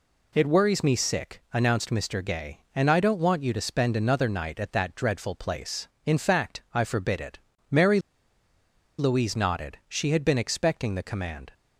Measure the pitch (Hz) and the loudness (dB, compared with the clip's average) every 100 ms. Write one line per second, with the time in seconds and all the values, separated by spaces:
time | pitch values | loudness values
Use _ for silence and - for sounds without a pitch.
0 | _ _ _ 151 147 170 208 196 123 123 | _ _ _ 0 4 4 4 2 2 2
1 | - - - - _ 120 120 117 - 113 | 0 -4 -6 -16 _ 0 2 2 0 -2
2 | - 101 95 82 76 - _ 135 139 165 | -2 -6 -4 -6 -6 -14 _ 0 2 4
3 | 202 202 170 180 135 117 - - 120 110 | 2 2 0 0 -2 -2 -4 0 0 0
4 | 110 135 123 98 80 80 101 110 92 - | 0 0 0 -2 -6 -6 -4 -2 -4 -2
5 | 123 98 101 90 - 87 - - - _ | -2 -2 -6 -6 -6 -6 -8 -10 -12 _
6 | - 151 - 180 113 - _ 120 113 110 | 0 0 2 0 -2 -12 _ -2 0 -2
7 | 92 90 73 - _ _ _ 143 185 208 | -2 -4 -6 -16 _ _ _ 4 4 2
8 | - _ _ _ _ _ _ _ _ - | -2 _ _ _ _ _ _ _ _ -2
9 | 139 127 113 110 95 87 73 - _ - | 2 2 0 0 0 -2 -6 -14 _ -4
10 | 147 160 143 135 107 - 165 - 113 95 | 0 2 2 2 0 0 0 0 -4 -4
11 | - 101 87 73 67 _ _ | -4 -6 -6 -8 -16 _ _